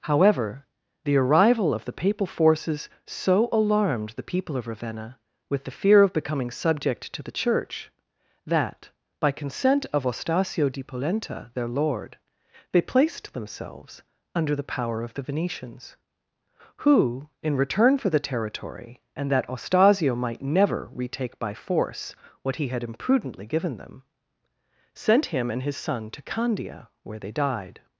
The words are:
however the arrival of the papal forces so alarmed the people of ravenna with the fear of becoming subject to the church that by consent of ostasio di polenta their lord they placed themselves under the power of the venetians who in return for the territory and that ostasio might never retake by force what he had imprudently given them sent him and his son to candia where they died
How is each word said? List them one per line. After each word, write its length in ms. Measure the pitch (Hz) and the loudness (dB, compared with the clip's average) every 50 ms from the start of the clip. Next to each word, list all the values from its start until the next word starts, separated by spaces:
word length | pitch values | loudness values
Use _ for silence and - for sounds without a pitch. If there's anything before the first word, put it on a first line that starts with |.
however 640 | - - 147 143 180 208 196 143 113 104 107 139 - _ _ _ _ _ _ _ _ | 0 0 4 6 6 6 4 4 -2 -4 -4 -8 -16 _ _ _ _ _ _ _ _
the 140 | 143 143 | 2 2
arrival 560 | 139 131 127 147 165 196 233 247 226 208 156 113 | 2 4 6 6 6 6 6 4 4 2 0 0
of 120 | 110 - | 0 -4
the 80 | - - | -8 -6
papal 320 | - 170 196 208 - 202 | -2 -2 -2 0 0 -4
forces 640 | - - - 160 160 160 156 - 165 151 147 - - _ _ _ | -6 0 4 4 4 4 4 0 -4 -4 -4 -6 -14 _ _ _
so 440 | - - - - 190 185 202 233 - | -16 -14 -4 2 2 4 4 4 2
alarmed 580 | - 220 220 208 208 208 214 175 131 107 107 110 | 2 2 2 2 2 2 2 2 0 0 -2 -6
the 180 | - - - - | -8 -10 -8 -4
people 280 | - 180 180 - 143 | -4 -4 -2 -2 -4
of 80 | 131 110 | -4 -4
ravenna 540 | 117 113 - - 113 110 110 110 113 123 _ _ _ _ _ _ | -4 -8 -6 -6 -8 -6 -8 -10 -10 -14 _ _ _ _ _ _
with 180 | _ 139 135 _ | _ -4 -4 _
the 120 | - - | -8 -10
fear 240 | - - 196 208 202 | 0 4 6 8 8
of 120 | 202 185 - | 8 6 4
becoming 360 | 160 - - 156 143 127 123 | -2 -2 -2 -2 -2 -2 -4
subject 640 | - - - 165 160 147 - 143 120 _ - - - | -6 -2 0 0 0 2 0 -2 -2 _ -8 -14 -12
to 80 | - | -10
the 100 | 135 - | -12 -8
church 640 | - - - 240 226 147 - _ - - - - _ _ _ _ _ _ _ _ _ _ _ | -8 -2 0 2 2 0 0 _ -12 -14 -14 -16 _ _ _ _ _ _ _ _ _ _ _
that 460 | 151 165 156 127 104 - _ - - _ _ _ _ _ _ | 0 2 2 2 0 -6 _ -20 -20 _ _ _ _ _ _
by 120 | - 143 | 0 0
consent 540 | 139 - 147 139 - - - 262 277 285 - - | 0 0 -6 -6 -6 0 2 4 4 2 0 0
of 140 | - 143 123 | -2 0 0
ostasio 640 | 127 120 - - - 165 180 190 - - - 147 139 | 0 -4 -2 -4 0 0 0 0 0 0 0 0 0
di 140 | 127 135 131 | 0 -4 -10
polenta 680 | - 131 123 131 156 196 220 - - 117 87 - 117 _ | -8 -6 -4 -2 -2 -2 -2 -4 -6 -8 -10 -10 -8 _
their 140 | 123 120 | -4 -4
lord 500 | 120 120 139 151 156 123 104 87 - - _ _ _ _ _ _ _ _ - _ _ | -2 -2 0 0 0 0 -2 -6 -10 -16 _ _ _ _ _ _ _ _ -20 _ _
they 100 | - 175 | 2 2
placed 520 | 170 - - 254 302 320 - - - - _ | 2 4 2 4 4 4 0 -10 -16 -12 _
themselves 680 | 123 110 104 - - - 90 - - - - - - _ _ _ _ _ _ _ | -10 -10 -10 -10 -10 -10 -10 -10 -14 -16 -18 -20 -20 _ _ _ _ _ _ _
under 200 | 175 160 147 147 | -2 0 0 0
the 160 | 139 135 - | -2 -4 -6
power 300 | - - 123 117 113 113 | -4 -4 -2 -2 -2 -4
of 140 | 117 117 _ | -4 -6 _
the 80 | - 127 | -8 -6
venetians 720 | - 135 156 170 175 - - - 120 117 123 - - - _ _ _ _ _ _ _ _ _ _ _ _ _ - - _ | -4 -4 -4 -4 -4 -6 -8 -10 -12 -14 -16 -18 -20 -20 _ _ _ _ _ _ _ _ _ _ _ _ _ -20 -20 _
who 520 | - - 285 294 233 147 120 120 131 151 _ _ _ - | 0 4 4 6 6 4 2 -2 -6 -12 _ _ _ -4
in 140 | 156 147 | -2 0
return 400 | 131 135 135 - 190 226 262 277 | 0 0 0 2 4 4 4 4
for 120 | 254 - 190 | 4 2 0
the 120 | 156 147 | 0 0
territory 800 | - - 131 117 110 110 - - - 80 - - - - 123 _ _ _ _ | 0 0 -4 -2 -2 -4 -6 -8 -10 -10 -10 -10 -14 -16 -18 _ _ _ _
and 120 | 139 143 139 135 | -6 -2 0 0
that 160 | 131 - - | 0 0 -2
ostasio 680 | 127 - - - - 180 190 202 202 - 165 131 123 | -8 -8 -4 0 4 6 8 6 6 6 2 0 0
might 260 | 120 123 117 117 - | 0 -2 -4 -4 -4
never 480 | 139 139 151 185 202 175 123 80 64 113 127 | -4 0 2 2 2 2 0 -4 -6 -8 -6
retake 480 | 123 123 123 - - 131 120 - _ | -6 -6 -6 -4 -6 -6 -6 -4 _
by 120 | 117 107 107 | -4 -4 -4
force 640 | - - - 185 165 127 - - - - - - _ - - _ _ _ | -8 -6 -2 0 0 0 0 -4 -12 -14 -14 -16 _ -20 -20 _ _ _
what 120 | 135 131 | -6 -4
he 140 | - 147 123 | -2 -4 -4
had 160 | 127 120 120 | -4 -6 -6
imprudently 640 | 113 113 _ - - 262 254 185 135 107 - 104 | -8 -10 _ 2 2 2 2 2 -4 -10 -10 -8
given 320 | 113 156 160 170 165 120 | -2 -2 -2 -2 -2 -6
them 260 | 90 - - - 131 _ _ _ _ _ _ _ _ _ _ _ _ _ _ _ _ _ _ _ | -6 -10 -14 -16 -20 _ _ _ _ _ _ _ _ _ _ _ _ _ _ _ _ _ _ _
sent 340 | - - - 220 277 - | -2 2 4 4 4 4
him 220 | - - 135 120 120 | 0 -2 -2 0 0
and 140 | 113 127 131 | -2 -2 -2
his 140 | 147 139 | -4 -4
son 340 | - - - 139 117 110 107 | -4 -4 -4 -4 -4 -4 -8
to 120 | - - | -12 -14
candia 680 | - - - 220 233 240 220 160 107 - 71 82 - _ _ _ _ | -12 -8 -4 -2 -2 0 -2 -2 -4 -8 -10 -14 -16 _ _ _ _
where 160 | - 107 107 | -10 -10 -8
they 120 | - 104 | -8 -6
died 480 | 110 151 143 139 123 107 95 87 - - _ _ _ | -2 -2 -2 0 -2 -4 -6 -10 -16 -20 _ _ _